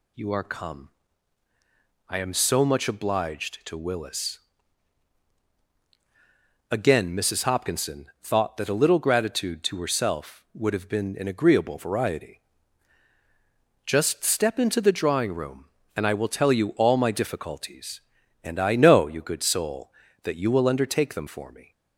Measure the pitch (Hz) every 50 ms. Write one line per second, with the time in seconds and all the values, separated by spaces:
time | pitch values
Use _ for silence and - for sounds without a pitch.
0 | _ _ _ - 107 101 101 101 95 - - - 90 82 76 69 67 - _ _
1 | _ _ _ _ _ _ _ _ _ _ _ _ _ _ _ _ _ _ _ _
2 | _ - 95 92 95 95 90 - - - 131 131 143 139 135 127 - - 107 101
3 | 104 101 98 95 85 80 76 73 - - - - _ - 82 80 80 87 92 85
4 | 76 67 - - - - - - _ _ _ _ _ _ _ _ _ _ _ _
5 | _ _ _ _ _ _ _ _ _ _ _ _ _ _ _ _ _ _ _ _
6 | _ _ _ _ _ _ _ _ _ _ _ _ _ _ 117 110 95 143 135 120
7 | 95 87 87 98 95 - 107 - - 127 127 - - - 85 - - - 71 71
8 | 67 - _ _ - - 110 110 107 - _ - 104 107 101 104 139 165 180 160
9 | - 135 123 120 113 107 - - - 90 82 78 - - 101 90 87 - - -
10 | 123 107 85 76 - - - - _ _ _ 156 110 107 101 92 90 92 - 104
11 | 101 95 98 - 95 98 92 - 139 170 151 98 78 - 73 73 - 87 95 113
12 | 127 104 82 73 - - - _ _ _ _ _ _ _ _ _ _ _ _ _
13 | _ _ _ _ _ _ _ _ _ _ _ _ _ _ _ _ _ - - 139
14 | 160 - - _ - - - - 208 220 - - 254 226 - 240 202 208 185 -
15 | - 147 143 135 120 101 87 82 78 67 67 67 - _ _ _ _ _ _ 110
16 | 107 104 107 104 113 110 - - 147 143 131 113 107 101 - - 113 117 127 127
17 | 127 113 104 - 107 - - - - 85 76 - - - 67 65 - - - -
18 | _ _ _ _ _ _ _ _ - 85 82 92 92 101 113 120 135 170 151 104
19 | 78 73 78 80 78 - 85 76 - - - 95 82 76 69 65 62 _ _ _
20 | _ _ _ _ _ - 80 82 95 110 127 135 127 127 127 131 139 127 - 151
21 | 151 - - - 76 71 - - 69 64 60 - - _ _ _ _ _ _